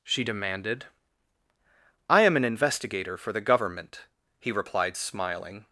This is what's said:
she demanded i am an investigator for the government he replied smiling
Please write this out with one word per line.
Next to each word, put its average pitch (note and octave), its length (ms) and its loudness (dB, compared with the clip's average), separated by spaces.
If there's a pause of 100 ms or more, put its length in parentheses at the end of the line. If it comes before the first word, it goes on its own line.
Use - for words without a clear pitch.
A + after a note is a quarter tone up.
she - 200 -2
demanded G#2 640 -4 (1200)
i F#3 140 8
am F3+ 160 6
an B2+ 80 2
investigator G#2 720 -2
for G#2+ 160 -8
the G#2+ 80 -2
government G2+ 640 0 (340)
he A#2+ 120 -4
replied F#2 460 0
smiling F#2 760 -6